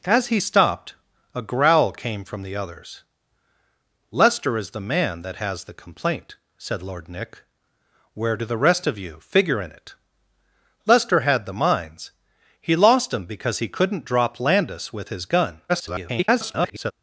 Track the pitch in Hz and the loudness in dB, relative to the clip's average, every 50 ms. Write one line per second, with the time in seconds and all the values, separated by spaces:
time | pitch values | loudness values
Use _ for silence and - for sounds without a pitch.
0 | - 180 208 254 247 - 233 208 - - - 202 175 110 87 - _ - - _ | 2 2 2 2 2 2 0 0 0 4 4 4 4 4 2 -4 _ -20 -20 _
1 | _ _ _ _ _ _ _ 127 113 98 127 127 143 156 165 160 131 98 92 - | _ _ _ _ _ _ _ -8 -6 -4 0 4 4 6 6 6 4 2 0 -6
2 | - 120 110 101 95 - - 98 98 95 95 101 101 87 85 - - - - - | -6 -6 -6 -6 -8 -8 -8 -8 -8 -6 -6 -6 -6 -6 -8 -14 -16 -18 -20 -20
3 | _ _ _ _ _ _ _ _ _ _ _ _ _ _ _ _ _ _ _ _ | _ _ _ _ _ _ _ _ _ _ _ _ _ _ _ _ _ _ _ _
4 | _ _ - 123 190 233 220 - - 143 117 110 101 - - - 98 104 135 175 | _ _ 4 6 6 6 4 2 -2 -2 -2 -2 -4 -6 -8 -8 -6 -2 -2 -2
5 | 170 107 85 85 85 92 87 - 107 101 95 87 - - 85 - - 87 82 - | -2 -2 -4 -6 -10 -10 -8 -6 -6 -6 -6 -8 -10 -14 -18 -18 -18 -18 -16 -4
6 | - 170 160 87 - - - _ _ _ _ _ - - 113 92 90 95 92 87 | -2 -2 -2 -2 -8 -16 -20 _ _ _ _ _ -8 -8 -6 -6 -6 -8 -8 -10
7 | 80 85 87 90 113 _ - - _ _ _ _ _ _ _ _ _ _ _ _ | -10 -10 -10 -10 -10 _ -12 -20 _ _ _ _ _ _ _ _ _ _ _ _
8 | _ _ _ 104 113 117 110 107 117 107 120 110 131 160 180 - - 156 117 101 | _ _ _ -4 -2 -2 0 -2 -2 -4 -2 2 4 4 4 4 0 -4 -4 -4
9 | 95 85 78 76 - _ - 190 190 170 131 107 92 80 - - _ - - _ | -10 -10 -12 -14 -20 _ 2 2 2 2 -2 -2 -2 -6 -10 -18 _ -20 -20 _
10 | _ _ _ _ _ _ _ _ _ _ _ _ _ _ _ _ _ 202 233 247 | _ _ _ _ _ _ _ _ _ _ _ _ _ _ _ _ _ 4 4 4
11 | - - 185 156 117 143 135 120 101 98 92 104 139 175 165 95 82 80 80 87 | 6 2 0 2 4 2 0 0 -2 -6 -4 0 2 2 2 0 -2 -10 -14 -18
12 | - - _ _ _ _ _ _ _ _ _ _ _ - 165 165 196 220 254 254 | -20 -20 _ _ _ _ _ _ _ _ _ _ _ 0 4 6 6 6 6 6
13 | - - - 107 90 90 110 - - 123 104 - 117 - - - 185 190 208 160 | 2 -2 -4 -6 -4 -8 -12 -4 -4 -4 -2 -2 -4 -6 0 0 0 0 0 -6
14 | 123 - 127 123 120 117 - - 123 139 180 202 175 110 90 80 - - - 107 | -4 0 2 2 2 0 -2 -2 0 2 2 2 0 -2 -8 -10 -12 -10 -8 -8
15 | 95 - 113 92 87 _ - - 156 92 80 80 _ - 175 - - - 87 90 | -8 -6 -8 -10 -4 _ 0 0 0 0 -6 -14 _ -4 -4 -4 -2 -8 -8 -8
16 | 90 - 123 113 - - 240 240 - - - - - - - - - 110 _ _ | -6 -4 -2 -2 2 2 2 0 0 -6 -2 -2 -2 -2 -4 -6 -6 -6 _ _